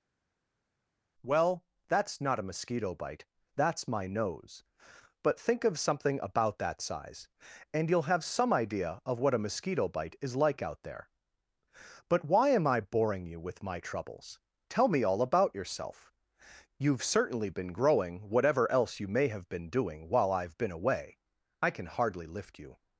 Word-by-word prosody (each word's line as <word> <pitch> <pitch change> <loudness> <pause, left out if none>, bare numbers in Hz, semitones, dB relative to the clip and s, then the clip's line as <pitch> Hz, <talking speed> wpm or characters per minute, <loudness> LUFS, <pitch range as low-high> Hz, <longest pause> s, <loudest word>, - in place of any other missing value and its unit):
Well, 175 +2 +2 0.2
that's 205 -6 0
not 130 -4 +1
a 105 - -5
mosquito 110 +2 -4
bite; 80 - -10 0.3
that's 165 0 +1
my 110 -6 -3
nose; 105 +4 -5 0.6
but - - +2
think 235 +1 0
of 220 -10 +2
something 145 -2 +1
about 105 +1 0
that - - -3
size - - -8 0.5
and 160 +2 0
you'll 175 -2 +4
have 175 +1 +2
some 245 +7 +2
idea 105 -4 -1
of 125 -2 -3
what 140 +1 +3
a 120 - +3
mosquito 110 - -2
bite - - -6
is 130 -3 -5
like 145 0 +2
out - - -6
there. - - -12 1.0
But 175 -3 +2
why 230 - +6
am 210 - +5
I 125 -4 +3
boring 105 -3 0
you 85 0 -12
with 90 +2 -10
my - - -5
troubles? - - -10 0.3
Tell - - +4
me - - +3
all 95 +6 +2
about 125 - +4
yourself. - - -8 0.7
You've 140 -3 +1
certainly 110 -5 +2
been 90 0 -7
growing, 105 - +2
whatever 130 +4 +4
else 125 -5 +2
you 100 - -5
may 140 +8 +2
have 100 -4 -9
been 85 -2 -8
doing 80 -11 -3
while 95 0 +4
I've 85 -3 -4
been - - -2
away; - - -2 0.4
I - - +5
can - - -9
hardly 85 -3 -2
lift 80 - -12
you. - - -16
120 Hz, 165 wpm, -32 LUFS, 95-150 Hz, 1.0 s, why